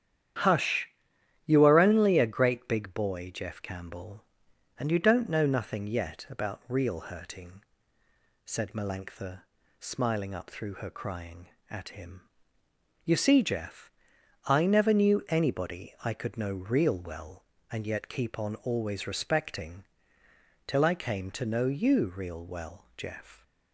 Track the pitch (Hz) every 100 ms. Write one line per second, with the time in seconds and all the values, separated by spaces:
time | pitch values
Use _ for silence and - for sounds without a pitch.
0 | _ _ _ - 196 170 - - - _
1 | _ _ _ _ - 151 147 156 196 220
2 | 208 170 117 107 127 120 - 113 104 -
3 | 104 90 90 90 90 - - 90 87 87
4 | 92 101 _ _ _ _ _ - 143 170
5 | 214 240 226 160 147 131 107 107 104 117
6 | 82 - - 131 104 - - 131 127 82
7 | - 85 90 - 87 98 _ _ _ _
8 | _ _ _ _ - - 107 110 101 95
9 | 98 - 95 92 _ _ _ _ - -
10 | 120 110 98 92 - - 104 95 98 -
11 | 107 87 85 87 85 _ _ 101 - -
12 | 87 92 _ _ _ _ _ _ _ _
13 | - 165 - 277 208 87 82 - - _
14 | _ _ _ _ - 143 180 208 208 208
15 | 202 202 - 160 156 95 90 90 95 -
16 | 117 110 117 110 101 98 95 127 165 92
17 | 87 80 80 90 _ _ _ 113 107 107
18 | - - 117 - 107 107 127 120 107 101
19 | - - - 156 - - 80 92 - _
20 | _ _ _ _ _ _ - 139 156 180
21 | - 98 95 - 113 113 131 143 240 269
22 | 104 90 92 82 87 87 80 82 _ -
23 | 90 - - - _ _ _